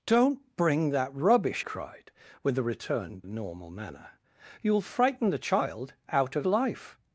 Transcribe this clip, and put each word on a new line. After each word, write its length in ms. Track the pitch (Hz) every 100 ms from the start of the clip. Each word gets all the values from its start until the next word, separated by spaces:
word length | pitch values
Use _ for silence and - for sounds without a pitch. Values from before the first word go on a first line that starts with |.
"Don't 500 | - 233 262 277 _
bring 340 | - 170 147 156
that 240 | 139 131
rubbish 520 | 139 170 240 143 -
cried 520 | - - 69 - - _ - -
with 140 | 139 131
a 60 |
return 580 | 117 113 - 131 90 92
normal 460 | 92 110 98 87 85
manner. 400 | 92 101 69 - _ _ _ - -
"You'll 200 | 214 208
frighten 500 | 180 - 254 262 214
the 80 | 147
child 580 | - 196 147 98 135 - -
out 260 | 143 131
of 120 | 151
life." 540 | 165 208 254 - - - _